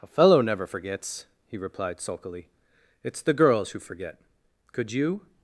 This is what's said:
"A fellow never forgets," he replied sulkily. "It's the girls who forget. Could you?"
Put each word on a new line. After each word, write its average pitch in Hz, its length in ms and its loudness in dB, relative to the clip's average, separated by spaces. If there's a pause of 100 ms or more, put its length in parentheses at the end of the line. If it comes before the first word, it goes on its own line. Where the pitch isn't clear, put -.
"A - 60 -18
fellow 165 340 6
never 104 260 -2
forgets," 95 600 -10 (200)
he 113 120 -14
replied 92 420 -8
sulkily. 90 500 -12 (540)
"It's - 180 -10
the 156 120 2
girls 127 380 4
who 104 80 -12
forget. 87 380 -12 (540)
Could 110 200 -6
you?" 151 340 -4 (180)